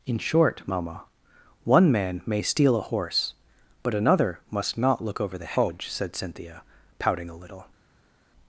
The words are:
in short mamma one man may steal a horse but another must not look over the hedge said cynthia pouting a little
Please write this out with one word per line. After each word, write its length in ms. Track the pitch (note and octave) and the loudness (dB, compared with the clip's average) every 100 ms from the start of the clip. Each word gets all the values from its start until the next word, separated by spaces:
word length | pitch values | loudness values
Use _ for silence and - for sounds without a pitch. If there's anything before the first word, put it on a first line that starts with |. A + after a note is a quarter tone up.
in 120 | - A2+ | -2 -4
short 440 | - D#3+ D3 - - | 2 4 4 2 -4
mamma 360 | F#2 E2+ E2 - _ _ _ _ _ | -4 -4 -10 -18 _ _ _ _ _
one 280 | - C#3 F3+ | 4 6 8
man 300 | A2+ F#2 F2+ - | 4 0 -4 -2
may 160 | G#2+ | -2
steal 340 | - - C#3 A#2 | -2 2 4 2
a 60 | |
horse 520 | - A2 E2+ - - - _ _ _ _ | -2 -4 -2 -4 -6 -12 _ _ _ _
but 100 | A#2+ | -4
another 460 | G#2+ A#2 F3+ G#2+ E2+ _ | 0 2 4 2 -2 _
must 280 | G#2 - - | -4 -4 0
not 240 | C3 B2+ | 0 0
look 180 | A2 - | -2 -4
over 180 | G2+ F#2 | -4 -6
the 80 | - | -4
hedge 440 | - G#2 E2+ - | 0 0 -2 -12
said 260 | - F#2 - | -6 -6 -6
cynthia 460 | F#2 - E2+ E2 - _ _ _ | -8 -10 -14 -16 -20 _ _ _
pouting 320 | - F2 F2 | -2 -2 -6
a 60 | E2+ | -12
little 300 | F2+ F#2+ - _ _ _ _ _ _ _ | -14 -16 -18 _ _ _ _ _ _ _